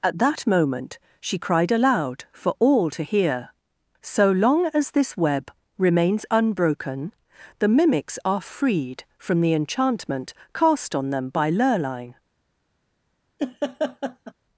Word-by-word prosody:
At 180 -2 0
that 275 - +1
moment 150 - 0 0.2
she 190 - -3
cried 170 +1 +1
aloud 230 - +1
for - - -3
all 240 - +4
to 160 +2 -6
hear: 150 -8 -1 0.5
"So 200 -1 +2
long 265 - +3
as 295 -2 0
this 280 -8 0
web 145 -5 -1 0.3
remains 180 +2 +2
unbroken, 175 -8 0 0.5
the 210 - +3
Mimics 285 +5 +3
are 190 +1 0
freed 165 - -3
from 175 -3 -1
the 165 -1 +3
enchantment 160 - -2 0.2
cast 315 - +2
on 135 0 -3
them 130 -1 -3
by 150 +2 0
Lurline! 155 - -1
180 Hz, 120 wpm, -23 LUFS, 150-235 Hz, 0.5 s, all